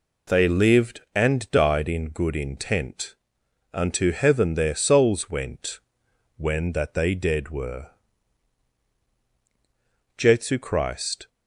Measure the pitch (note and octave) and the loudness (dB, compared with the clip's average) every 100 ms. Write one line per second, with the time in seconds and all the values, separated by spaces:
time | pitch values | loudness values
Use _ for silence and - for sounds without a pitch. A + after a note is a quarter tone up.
0 | _ _ - F#2 F2+ F2 A2 A#2+ A#2 - | _ _ 0 2 4 4 6 4 2 -10
1 | _ G2+ A#2+ C3+ - F2 D2+ D2+ D#2 E2 | _ 0 2 0 0 2 4 2 -2 -4
2 | D#2+ D2+ E2 D2+ C#2 C#2+ - F#2+ C2 - | -6 -2 -2 -2 -6 -8 -4 -4 -4 -10
3 | - _ _ _ _ _ _ - F2+ - | -16 _ _ _ _ _ _ -4 -4 0
4 | F2+ E2 C#3+ C3 F2+ D#2+ D#2 D2 - C#3+ | -2 2 2 2 0 0 -2 -2 2 4
5 | B2+ G2 - C#2+ B1+ - - - _ _ | 4 -2 -6 -8 -8 -10 -14 -14 _ _
6 | _ _ _ - D#2 D#2 F2 D#2+ D2 - | _ _ _ -6 -4 -2 -2 -2 -4 -2
7 | E2+ F#2+ F2+ D#2 D2 D2+ B1+ B1+ C2+ _ | -2 0 -2 -2 -4 -8 -8 -10 -16 _
8 | _ _ _ _ _ _ _ _ _ _ | _ _ _ _ _ _ _ _ _ _
9 | _ _ _ _ _ _ _ _ _ _ | _ _ _ _ _ _ _ _ _ _
10 | _ - A#2 A2+ - C3 - E2+ C2 C2 | _ 2 4 4 0 -6 -2 -2 -2 -6
11 | - - - _ | -10 -10 -14 _